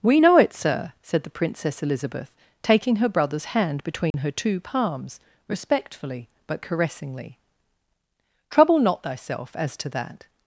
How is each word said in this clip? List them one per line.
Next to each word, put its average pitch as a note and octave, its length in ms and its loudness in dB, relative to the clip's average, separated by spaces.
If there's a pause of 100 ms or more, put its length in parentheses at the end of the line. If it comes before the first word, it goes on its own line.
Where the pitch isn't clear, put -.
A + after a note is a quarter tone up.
"We C4 160 6
know E4+ 200 6
it, - 160 4
sir," B2+ 480 -4
said D#3 220 -2
the - 120 -16
Princess - 460 -4
Elizabeth, C3 520 -6 (280)
taking A3 360 4
her A#3 120 2
'brother's' D3+ 420 -2
hand E3 320 0
between D#3 340 -2
her C#3+ 140 -2
two G3 300 -2
palms, D3+ 580 -4 (260)
respectfully C3+ 840 -6 (180)
but D#3 140 -6
caressingly; C#3+ 760 -6 (1120)
"trouble D#4+ 300 6
not G3 240 2
thyself - 540 -10
as D#3 220 -4
to C#3+ 120 -8
that. - 360 -8 (200)